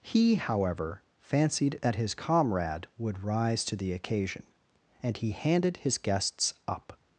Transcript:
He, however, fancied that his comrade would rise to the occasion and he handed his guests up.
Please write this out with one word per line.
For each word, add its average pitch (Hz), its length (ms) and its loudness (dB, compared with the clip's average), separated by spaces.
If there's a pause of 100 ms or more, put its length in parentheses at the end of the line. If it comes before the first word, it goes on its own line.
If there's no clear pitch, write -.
He, 226 340 4
however, 92 680 -2 (160)
fancied 143 640 0
that 117 140 2
his 110 180 -2
comrade 92 760 0 (100)
would 104 260 -4
rise 113 420 0
to - 100 -4
the 95 180 -2
occasion 95 500 -4 (580)
and 120 140 -2
he 110 160 -2
handed 175 460 0
his - 200 -2
guests - 560 -2 (140)
up. - 300 -8 (200)